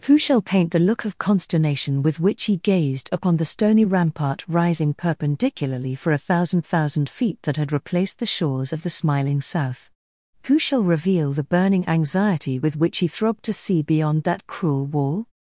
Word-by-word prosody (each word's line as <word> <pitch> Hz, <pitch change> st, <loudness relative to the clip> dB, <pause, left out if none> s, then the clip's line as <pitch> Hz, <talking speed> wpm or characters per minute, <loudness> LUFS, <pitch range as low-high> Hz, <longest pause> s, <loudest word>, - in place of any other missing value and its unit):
Who 285 Hz, +2 st, +7 dB
shall 285 Hz, -6 st, +4 dB
paint 185 Hz, -3 st, +1 dB
the 170 Hz, -, +2 dB
look 210 Hz, +7 st, +1 dB
of 205 Hz, -4 st, -7 dB
consternation 155 Hz, -8 st, +1 dB
with 155 Hz, +1 st, 0 dB
which 195 Hz, +5 st, +1 dB
he 205 Hz, -3 st, +1 dB
gazed 160 Hz, -8 st, 0 dB
upon 180 Hz, -1 st, +1 dB
the 165 Hz, -, -1 dB
stony 220 Hz, +6 st, +4 dB
rampart 160 Hz, -7 st, -1 dB
rising 165 Hz, -3 st, +1 dB
perpendicularly 145 Hz, -, -3 dB
for 150 Hz, +5 st, -3 dB
a 150 Hz, -, +3 dB
thousand 175 Hz, +2 st, 0 dB
thousand 150 Hz, -3 st, 0 dB
feet 220 Hz, -, -4 dB
that 150 Hz, -1 st, -3 dB
had 150 Hz, -1 st, -3 dB
replaced 175 Hz, +6 st, -1 dB
the 235 Hz, -, -4 dB
shores 135 Hz, -, -1 dB
of 155 Hz, -, -5 dB
the 175 Hz, -, -4 dB
smiling 145 Hz, -4 st, +1 dB
south? 140 Hz, -5 st, -3 dB, 0.5 s
Who 280 Hz, +3 st, +4 dB
shall 275 Hz, -5 st, +2 dB
reveal 170 Hz, -4 st, +1 dB
the 150 Hz, +1 st, -2 dB
burning 180 Hz, +4 st, +1 dB
anxiety 165 Hz, -3 st, 0 dB
with 155 Hz, +3 st, -2 dB
which 165 Hz, +2 st, +1 dB
he 175 Hz, -, +1 dB
throbbed 220 Hz, +7 st, -3 dB
to 215 Hz, -, -1 dB
see 180 Hz, -4 st, +1 dB
beyond 155 Hz, 0 st, 0 dB
that 175 Hz, +4 st, -3 dB
cruel 140 Hz, -6 st, -2 dB
wall? 150 Hz, +9 st, -2 dB
165 Hz, 185 wpm, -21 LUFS, 145-190 Hz, 0.5 s, Who